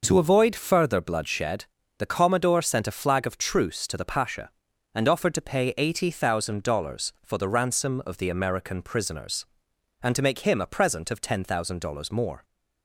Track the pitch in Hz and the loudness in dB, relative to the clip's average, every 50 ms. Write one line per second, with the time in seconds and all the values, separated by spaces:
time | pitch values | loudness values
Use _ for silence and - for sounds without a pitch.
0 | - - 185 185 165 156 190 214 226 233 190 - - - 190 175 160 127 104 92 | 4 6 6 6 6 6 6 6 6 4 2 -4 0 2 4 4 4 4 2 -2
1 | 82 - 85 80 80 - - - 80 76 90 - - _ _ _ _ _ _ _ | 0 -2 -4 -4 -4 -4 -4 -4 -2 -4 -4 -6 -8 _ _ _ _ _ _ _
2 | - - - - 175 180 185 180 180 180 175 170 160 - - 117 104 - - - | -6 -4 2 4 4 4 4 4 4 4 2 2 2 0 0 0 0 -2 -6 -2
3 | - 143 135 135 - 120 - _ - - - 185 113 82 - - - - - - | 0 2 2 2 0 -4 -4 _ -4 0 2 2 2 2 -2 -8 -8 -8 -6 -6
4 | 92 - - 143 127 - - - 104 - _ _ _ _ _ _ _ _ _ 117 | -6 -4 -2 -2 -2 -2 -6 -12 -12 -14 _ _ _ _ _ _ _ _ _ 0
5 | 113 135 170 - - 175 147 160 - - - 131 127 127 - - 143 156 165 - | 2 2 2 2 0 -2 -2 -2 -6 -2 -2 -2 0 0 0 -2 -2 -2 -2 -2
6 | 185 175 156 - - 123 113 110 104 - 107 104 98 120 117 104 85 71 60 - | -2 -4 -2 0 0 2 2 2 0 -2 -4 -4 0 0 0 0 0 -4 -8 -8
7 | - - _ _ _ - 110 95 98 95 107 120 123 127 123 - - 139 131 127 | -8 -8 _ _ _ -6 -2 -2 0 2 2 2 2 2 -2 -2 -2 -2 -4 -4
8 | - - 90 - 92 90 87 92 95 95 92 92 - - 95 90 - - - 120 | -4 -8 -6 -2 -2 -2 0 0 0 0 -2 -2 -4 -6 -8 -8 -8 -4 -4 -2
9 | 95 - 80 73 50 50 - - - _ _ _ _ _ _ _ _ _ _ _ | -2 -2 -6 -8 -8 -8 -8 -8 -8 _ _ _ _ _ _ _ _ _ _ _
10 | - 123 123 143 135 135 131 - - 208 185 107 90 - - - 202 175 - 80 | -2 0 0 2 2 2 0 2 0 2 2 2 0 -4 0 2 2 2 2 -2
11 | 80 - 113 - - - 117 98 92 - 95 87 87 - 92 85 - 82 73 71 | -4 -6 -6 -6 -2 -2 -2 -2 0 -2 -4 -4 -2 -4 -6 -4 -4 -6 -6 -8
12 | 76 - 101 113 120 90 69 - _ _ _ _ _ _ _ _ | -8 -4 -2 -2 -2 -2 -4 -10 _ _ _ _ _ _ _ _